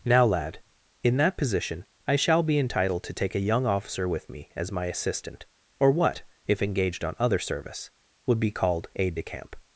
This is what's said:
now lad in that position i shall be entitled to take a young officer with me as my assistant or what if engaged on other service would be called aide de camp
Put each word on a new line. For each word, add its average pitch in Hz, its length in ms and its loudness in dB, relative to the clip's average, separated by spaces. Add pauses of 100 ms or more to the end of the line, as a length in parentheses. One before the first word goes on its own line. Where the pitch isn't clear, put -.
now 123 220 6
lad 85 340 0 (440)
in 123 140 4
that 160 200 2
position 95 480 -2 (220)
i 139 80 2
shall 165 260 2
be 156 160 2
entitled 95 460 0
to - 100 -10
take 98 220 -2
a 101 40 2
young 110 260 2
officer 98 420 -2
with 85 220 -2
me 71 260 -14
as 92 160 -4
my 90 140 -2
assistant - 600 -6 (340)
or 139 120 6
what 160 320 0 (240)
if 101 140 2
engaged 95 420 0
on 80 160 -4
other 117 180 2
service - 540 -6 (340)
would 117 140 2
be 110 100 2
called 87 460 0
aide 92 200 0
de 80 100 -4
camp - 340 -12 (200)